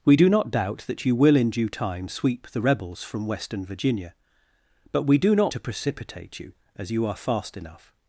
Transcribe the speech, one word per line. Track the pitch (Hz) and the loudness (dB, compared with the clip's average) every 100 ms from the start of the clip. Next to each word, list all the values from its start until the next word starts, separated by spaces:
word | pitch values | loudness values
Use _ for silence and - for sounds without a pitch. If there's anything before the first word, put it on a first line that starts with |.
We | - | 6
do | 143 185 | 8 8
not | 214 120 | 6 0
doubt | 110 95 110 - | -2 -2 -6 -8
that | 117 | -4
you | 131 | 0
will | 120 147 | 4 6
in | 143 117 | 6 2
due | 110 110 | 0 -2
time | - 104 90 92 | -2 -6 -6 -8
sweep | - 139 123 - | -2 -2 -2 -8
the | 123 | -2
rebels | 123 131 90 90 | 0 0 -4 -12
from | - 110 107 | -10 -6 -6
Western | 104 - 104 | -6 -6 -8
Virginia, | 92 95 135 113 85 _ _ _ _ _ _ _ _ | -8 -4 -2 -2 -8 _ _ _ _ _ _ _ _
but | 143 | -4
we | 143 143 | 2 4
do | 196 | 4
not | 208 208 | 2 0
to | - | -2
precipitate | - - 143 - - - 87 - | -8 -6 -6 -6 -14 -14 -14 -14
you | - _ _ - | -16 _ _ -14
as | 92 | -6
you | 113 113 | -2 -2
are | 98 | -4
fast | - 110 - 95 | -2 -4 -4 -14
enough.'' | 82 80 _ _ | -16 -18 _ _